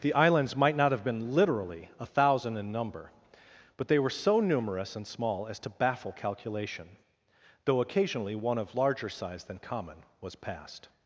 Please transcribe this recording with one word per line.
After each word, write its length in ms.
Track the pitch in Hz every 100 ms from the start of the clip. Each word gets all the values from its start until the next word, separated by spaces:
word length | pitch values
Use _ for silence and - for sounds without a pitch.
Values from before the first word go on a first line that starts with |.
The 120 | 143
islands 400 | 143 165 165 131
might 200 | 131 143
not 160 | 147 143
have 120 | 127
been 320 | 110 113 113
literally 540 | 143 190 113 92 85 85 -
a 60 | 117
thousand 500 | - 143 135 117 110
in 160 | 104
number, 400 | 113 113 92 78 _ _ - - - - -
but 120 | 131
they 120 | 147
were 100 | 131
so 300 | - 196 214
numerous 560 | 202 143 110 92 98 110
and 100 | 104
small 400 | - 117 95 107
as 140 | 101
to 100 | 117
baffle 440 | - 127 123 101
calculation, 840 | - 104 98 113 107 104 - 85 98 _ _ _ _ _ _
though 160 | - 131
occasionally 560 | 120 196 185 131 101 107
one 220 | 117 117
of 180 | 101
larger 340 | 123 135 131 107
size 360 | - 92 87
than 140 | - 95
common 400 | - 120 87 78 - _
was 140 | 95
passed. 540 | - - 78 76 - - _